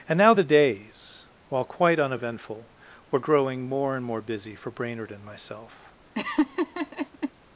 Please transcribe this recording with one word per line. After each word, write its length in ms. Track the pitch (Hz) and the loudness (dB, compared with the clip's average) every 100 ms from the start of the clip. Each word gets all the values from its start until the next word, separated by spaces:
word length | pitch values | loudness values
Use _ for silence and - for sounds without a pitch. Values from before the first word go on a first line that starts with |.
| - | 0
And 100 | 165 | 4
now 160 | 214 | 6
the 140 | 214 | 6
days, 800 | 147 151 143 98 107 - - - - _ _ | 6 6 6 2 -10 -18 -18 -18 -20 _ _
while 160 | 131 | -4
quite 340 | 123 - 175 165 | -4 2 2 4
uneventful, 720 | 139 123 120 113 - 110 113 _ - - _ | 0 -2 -6 -8 -12 -14 -14 _ -20 -20 _
were 80 | 135 | -2
growing 500 | 147 151 135 131 127 | 2 2 2 -4 -4
more 280 | 135 139 131 | -2 -2 -2
and 80 | |
more 160 | 123 113 | -4 -6
busy 340 | 110 110 107 | -4 -8 -8
for 160 | 101 123 | -12 -12
Brainerd 400 | - 120 117 107 | -8 -8 -6 -10
and 140 | 101 | -14
myself. 680 | 104 104 - 107 113 - - _ _ - - - 294 - 330 359 302 - 294 - 285 _ _ | -16 -12 -12 -12 -16 -20 -20 _ _ -8 -4 0 0 -2 -6 -6 -10 -8 -12 -8 -10 _ _